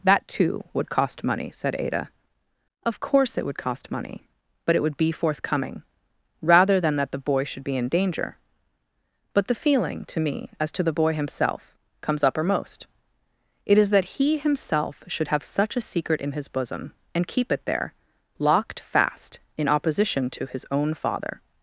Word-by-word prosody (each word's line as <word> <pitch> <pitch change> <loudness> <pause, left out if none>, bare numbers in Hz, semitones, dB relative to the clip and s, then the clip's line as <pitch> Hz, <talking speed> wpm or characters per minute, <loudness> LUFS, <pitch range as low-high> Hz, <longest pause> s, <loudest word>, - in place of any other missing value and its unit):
"That, 195 +1 +6
too, - - 0
would - - -2
cost - - 0
money," - - -1
said - - -3
Ada. - - -2 0.8
"Of 235 -2 -1
course 275 -3 +3
it - - -1
would 140 - -5
cost 125 0 -5
money, - - -7 0.4
but 165 - +4
it - - +3
would 150 -2 -1
be 160 0 +3
forthcoming, 160 -3 -2 0.6
rather 185 +4 +7
than 155 -3 +2
that 140 -1 0
the 135 +1 -7
boy 135 -1 +2
should 135 -1 -8
be 135 -1 -2
in 125 -1 -1
danger. 175 +2 0 0.9
But 200 +1 +2
the 245 - +3
feeling, 270 - +1
to 160 - -3
me, 150 -3 -3
as 155 0 0
to 180 - 0
the 165 -2 +1
boy 160 0 +2
himself, 145 -2 -2 0.2
comes 150 -1 -2
uppermost. 155 +8 +1 0.8
It 205 +1 +7
is 210 -1 +6
that 195 -2 +3
he 295 +2 +3
himself 270 - -1
should 160 -4 -2
have 150 0 0
such 205 +5 -1
a - - +2
secret 165 -7 -1
in 140 0 -3
his 145 -1 -6
bosom, 130 -3 -5 0.2
and 175 0 +1
keep 250 -1 0
it - - -2
there, - - -2 0.4
locked - - +2
fast, - - 0 0.2
in 150 -2 0
opposition 150 -3 +2
to - - -5
his 130 -1 -8
own 145 +3 +1
father. - - -4
160 Hz, 180 wpm, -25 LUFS, 145-200 Hz, 0.9 s, rather